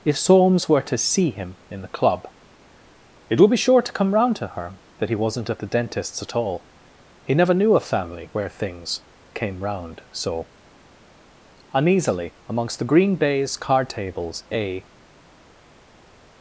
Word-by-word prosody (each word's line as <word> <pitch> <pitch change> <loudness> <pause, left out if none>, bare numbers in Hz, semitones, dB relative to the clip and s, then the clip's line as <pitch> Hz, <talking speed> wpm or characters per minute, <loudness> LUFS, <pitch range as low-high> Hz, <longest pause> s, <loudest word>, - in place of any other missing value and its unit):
If 150 -2 +1
Soames 185 0 +6
were 150 -3 +4
to 130 - -4
see 170 +9 +3
him 95 -4 -11
in 100 - -11
the 90 - -12
club - - +1 1.0
it 115 - 0
would 215 - +9
be 245 0 +2
sure 255 -1 +7
to 245 - -6
come 200 -1 0
round 230 +2 +3
to - - -7
her 90 +1 -11 0.2
that - - -3
he 115 - 0
wasn't 110 +2 -3
at 115 - -4
the - - -8
dentist's 120 +3 -3
at - - -10
all. - - -3 0.6
He 135 - 0
never 175 +4 +4
knew 205 +4 +4
a - - +6
family 85 -2 -5
where 100 -3 -4
things 90 -4 -6 0.3
"came 100 -5 -6
round" 95 -5 -7
so. 80 0 -5 1.2
Uneasily, 135 - +1
amongst 115 0 -4
the - - -3
green 180 +9 +5
baize 140 -4 0
card 130 -1 0
tables, 90 -5 -8
a 95 -4 -4
120 Hz, 160 wpm, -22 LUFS, -, 1.2 s, would